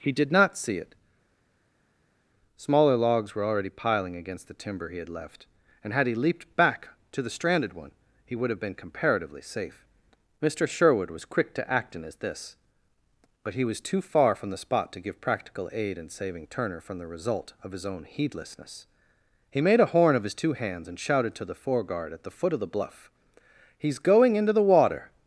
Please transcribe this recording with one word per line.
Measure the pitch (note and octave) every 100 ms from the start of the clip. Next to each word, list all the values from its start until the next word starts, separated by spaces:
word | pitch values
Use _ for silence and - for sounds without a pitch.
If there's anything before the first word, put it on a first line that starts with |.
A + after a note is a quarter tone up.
He | C#3+
did | C3+ C#3+
not | F3+ F#3+ -
see | - F2+
it. | - _ _ _ _ _ _ _ _ _ _ _ _ _ _ _ _ _
Smaller | - C#3+ D3+ A#2+
logs | A#2 A#2 G2+
were | G#2
already | G#2 G#2+ F#2+
piling | - A2+ G#2+ F#2 F2
against | E2+ F2+ -
the |
timber | F#2 G#2+ F#2+ E2+
he | F2
had | E2
left, | E2+ D#2 - - _ _ _
and | G#2+
had | A#2+ B2
he |
leaped | A2+ D3+ E3+ - -
back | E3 - - _ _
to | -
the | A#2
stranded | - E3 F3 G#2+
one | F2 D2 _ _ _
he | _
would | A#2+ A#2+
have | G2+
been | G#2
comparatively | F#2 F2 - D#3+ G#2 D#2 C#2+
safe. | - A2+ F2+ - _ _ _ _ _ _
Mister | D3+ - D#3+
Sherwood | - E3+ A#2 F2
was | D#2+ -
quick | - D#3
to | - -
act | B2+ -
in | E2+
as | D#2+
this; | - G#2+ D2+ - - _ _ _ _ _ _ _ _
but | A2
he | G2
was | B2 G#2+
too | - F#3+
far | - D#3 B2
from | G2 G2+
the | F#2+
spot | - A#2+ -
to | -
give | G2 -
practical | - G#2 - - F2+
aid | A2+ G#2 F2
in | D#2
saving | - G2 E2+ D2+
Turner | - A2 E2
from | - F2+
the | E2+
result | E2 G2+ G2+ - _
of | G2+
his | F#2
own | G2 F#2
heedlessness. | D2+ - D3 E2 D#2 - - - - _ _ _ _ _ _
He | C#3
made | E3+ A#3
a | G3
horn | E3+ E3+
of | C3
his | G2+
two | - D#3+
hands | B2+ A2 F2+ E2
and | F2
shouted | - C#3 A#2
to | -
the | F#2 F2+
foreguard | - B2+ F2+ F2 D#2+
at | E2
the | F#2+
foot | - F#3
of | D3
the | F#2
bluff: | G#2 G2 - - _ _ _ _ _ _ _
"He's | D3+ C3
going | F3+ G#3+ B3+
into | G#3+ G#3+
the | A3
water! | G3+ F3 A2+ D2 - _